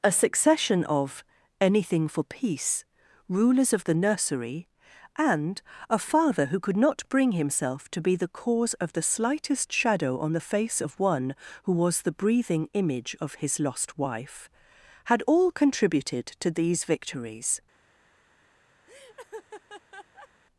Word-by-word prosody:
A 205 - +6
succession 230 - +4
of 140 -2 -2 0.4
"anything 190 -4 +3
for 155 +1 -3
peace" 250 - -2 0.4
rulers 245 +7 +4
of 220 -6 +1
the 165 - +1
nursery, 160 - -1 0.5
and 190 - 0 0.3
a 225 - +3
father 290 - +2
who 190 +7 -2
could 195 +1 -2
not 280 +5 +3
bring 265 -3 +3
himself 145 -4 -2
to 175 - -5
be 185 +3 +2
the 180 -1 -4
cause 235 +1 0
of 175 -7 -6
the 165 - -3
slightest 270 - 0
shadow 165 - +1
on 155 +2 -3
the 165 -1 -4
face 215 +2 0
of 150 +1 -7
one 145 -9 0 0.3
who 190 - 0
was 175 -1 +2
the 150 - -4
breathing 200 -7 +1
image 150 - -2
of 150 -2 -7
his 150 -1 -2
lost 145 0 -3
wife, 135 -1 -7 0.6
had 235 -1 +3
all 350 +5 +5
contributed 180 - +1
to 175 - 0
these 170 +1 0
victories. 120 -8 -3
180 Hz, 135 wpm, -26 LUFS, 150-230 Hz, 0.6 s, A